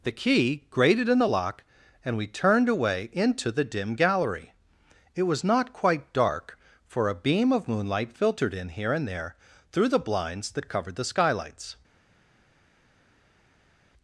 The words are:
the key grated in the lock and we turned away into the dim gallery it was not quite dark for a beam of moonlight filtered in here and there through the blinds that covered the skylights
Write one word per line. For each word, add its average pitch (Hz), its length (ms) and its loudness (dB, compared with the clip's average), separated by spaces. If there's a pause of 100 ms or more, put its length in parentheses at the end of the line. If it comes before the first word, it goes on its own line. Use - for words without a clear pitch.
the 123 80 -2
key 147 600 0
grated 208 360 4
in 247 120 4
the 247 100 4
lock 95 360 -2 (400)
and 120 120 -2
we 107 100 -2
turned 220 440 2
away 110 420 0
into 208 400 0
the 143 120 0
dim 110 300 -4
gallery 151 600 0 (600)
it 180 100 0
was 165 200 0
not 240 300 2
quite 165 400 0
dark 104 440 0 (280)
for 107 240 0
a 101 40 -4
beam 185 380 2
of 240 160 -2
moonlight 104 460 -2
filtered 202 420 0
in 90 160 -8
here 107 240 -4
and 156 140 -4
there 85 280 -8 (360)
through 208 160 2
the 254 120 2
blinds 95 520 -4
that - 160 -8
covered 92 280 -6
the 123 100 -6
skylights 113 720 -2 (2250)